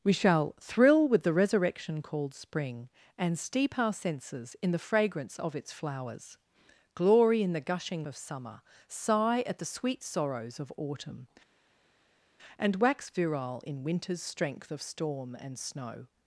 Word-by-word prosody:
We 200 - +6
shall 165 -5 +4
"thrill 295 +6 +7
with 220 -6 +5
the 170 - +2
resurrection 180 -4 +2
called 145 -3 -5
spring," 125 -4 -7 0.3
and 170 -2 0
steep 265 - -1
our 225 -3 +2
senses 135 - -7
in 185 -2 +1
the 170 - +1
fragrance 210 - 0
of 165 -2 -5
its 145 - -8
flowers; 130 -6 -9 0.6
glory 225 +4 +7
in 185 -3 0
the 160 - -2
gushing 175 0 -4
of 145 -3 -10
summer, 125 -8 -11 0.3
sigh 225 +2 +2
at 195 -6 -5
the 170 - -7
sweet 255 - -4
sorrows 120 -4 -4
of 145 - -9
autumn, 145 -3 -9 1.3
and 200 -2 +1
wax 255 +6 +3
virile 140 -9 -2
in 140 -3 -8
winter's 175 +2 -3
strength 160 -3 -5
of 150 -3 -8
storm 135 -7 -6
and 130 -1 -12
snow. 125 -3 -9
165 Hz, 150 wpm, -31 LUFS, 135-200 Hz, 1.3 s, thrill